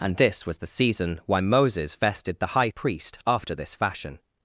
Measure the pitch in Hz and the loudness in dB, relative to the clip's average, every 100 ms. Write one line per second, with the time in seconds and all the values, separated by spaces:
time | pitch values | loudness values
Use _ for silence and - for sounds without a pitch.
0 | 95 90 123 - - 80 85 - 127 107 | -2 4 2 2 -6 -6 -4 2 2 2
1 | 87 80 - 95 95 123 139 92 76 - | -2 -4 0 2 4 4 4 0 -6 0
2 | 107 98 - 87 90 131 120 - 139 80 | -2 0 -6 -4 -2 0 0 0 -4 -4
3 | - - - 120 - 73 71 - 101 - | -8 -2 0 0 -2 -6 -8 -2 -2 -2
4 | 78 69 _ _ | -10 -12 _ _